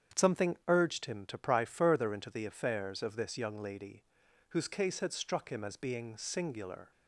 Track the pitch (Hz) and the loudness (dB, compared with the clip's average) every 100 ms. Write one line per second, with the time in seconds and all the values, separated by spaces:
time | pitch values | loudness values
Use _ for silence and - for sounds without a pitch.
0 | _ - 190 180 180 170 - 175 170 - | _ 4 6 6 2 2 4 6 6 0
1 | - 107 98 117 - 117 117 - 170 156 | -6 -8 -8 -6 2 4 2 4 4 6
2 | 110 104 107 117 104 - 131 107 98 98 | 2 -2 -6 -6 -6 -2 0 0 -2 -4
3 | 113 110 104 - 110 107 104 101 101 104 | -4 -4 -4 -2 -4 -4 -6 -6 -10 -14
4 | _ _ _ _ _ 170 - - 190 - | _ _ _ _ _ -4 -2 -2 -2 0
5 | 180 - - 170 - 120 104 - 135 120 | -4 -4 -2 -2 -2 -6 -6 -6 -4 -4
6 | 117 110 - - 170 113 92 95 90 _ | -6 -10 -4 -2 -2 -4 -8 -10 -14 _